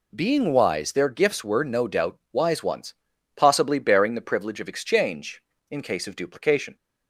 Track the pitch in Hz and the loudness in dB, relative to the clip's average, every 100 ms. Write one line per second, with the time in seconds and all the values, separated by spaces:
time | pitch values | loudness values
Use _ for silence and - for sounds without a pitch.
0 | _ 104 196 285 208 127 101 78 76 139 | _ -4 0 0 4 4 4 2 -2 0
1 | 143 123 202 - 104 107 151 117 120 92 | -2 2 0 0 -2 -2 0 -2 -2 -2
2 | 82 - _ 120 165 156 95 71 - _ | -2 -6 _ -2 0 -2 -4 -6 -12 _
3 | _ _ _ - 143 143 139 143 113 98 | _ _ _ 4 4 4 0 0 4 4
4 | 107 117 - 113 104 104 98 - - 226 | 4 -2 -4 -4 -4 -10 -10 -12 -2 0
5 | 139 78 - - _ _ _ 143 - 95 | 0 -6 -14 -18 _ _ _ -14 -6 -6
6 | - 95 85 - 151 147 - - _ _ | -6 -12 -14 -4 0 0 -2 -16 _ _